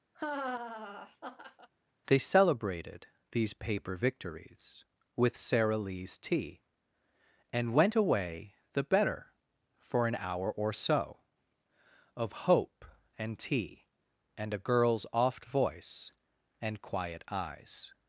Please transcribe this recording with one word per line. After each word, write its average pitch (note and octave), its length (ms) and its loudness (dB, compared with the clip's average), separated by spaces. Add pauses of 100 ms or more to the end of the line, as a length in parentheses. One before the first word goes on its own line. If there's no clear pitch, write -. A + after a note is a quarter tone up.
(2000)
They C3+ 100 6
celebrated G#2 880 2 (240)
these A2+ 220 2
paper G2 420 -4
victories - 880 -4 (320)
with B2 200 4
Sara A2 420 2
Lee's F#2+ 400 -6
tea, - 420 -4 (920)
and A#2+ 200 0
went F#3 240 6
away G2+ 560 0 (220)
the C#3 80 0
better F#3 500 0 (460)
for A#2+ 280 0
an A#2 100 -2
hour F#2 340 -4
or G#2 220 -2
so - 460 -2 (1000)
of A#2 160 -4
hope - 520 2 (320)
and A2+ 220 -6
tea - 480 -4 (500)
and G#2+ 160 -4
a G#2 60 -4
girl's A#2+ 540 2
oft B2 320 0
voice - 680 -2 (480)
and A2 200 -6
quiet F2 500 -6
eyes. E2 640 -6 (140)